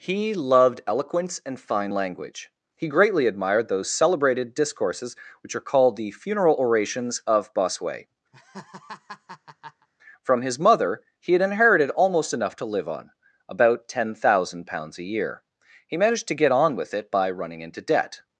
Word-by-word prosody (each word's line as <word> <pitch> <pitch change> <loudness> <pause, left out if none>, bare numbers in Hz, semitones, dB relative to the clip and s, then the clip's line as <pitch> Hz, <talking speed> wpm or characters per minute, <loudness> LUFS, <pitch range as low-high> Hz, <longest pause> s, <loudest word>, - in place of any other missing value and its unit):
He 210 +4 -2
loved 130 - +4
eloquence 175 +5 -3
and 130 -2 -9
fine 100 -1 -3
language. 95 -3 -7 0.3
He 165 - -6
greatly 195 +8 +4
admired 100 +4 0
those 95 -3 -3
celebrated 135 -8 +1
discourses 135 -4 -3 0.3
which - - -7
are - - -11
called 130 -3 +4
the 105 -3 -8
funeral 185 - +1
orations 120 0 -1
of 105 -3 +1
Bossuet. - - -3 2.1
From 130 -2 +1
his 130 +1 -4
mother 230 - +4 0.2
he - - -6
had 180 +1 +5
inherited 200 -6 +5
almost 170 -3 +1
enough - - -3
to - - -7
live 480 - -5
on, - - -10 0.4
about 120 -1 +2
ten 110 -1 -4
thousand 85 -3 +1
pounds 80 +2 -9
a 85 - -10
year. 110 +4 -5 0.4
He 160 - -6
managed 225 +3 +1
to 155 -2 -4
get 150 - +5
on 160 +6 +3
with - - -8
it 105 +1 -6
by 95 -1 0
running 85 -3 -10
into 80 0 -13
debt. - - -1
130 Hz, 155 wpm, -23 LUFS, 105-175 Hz, 2.1 s, had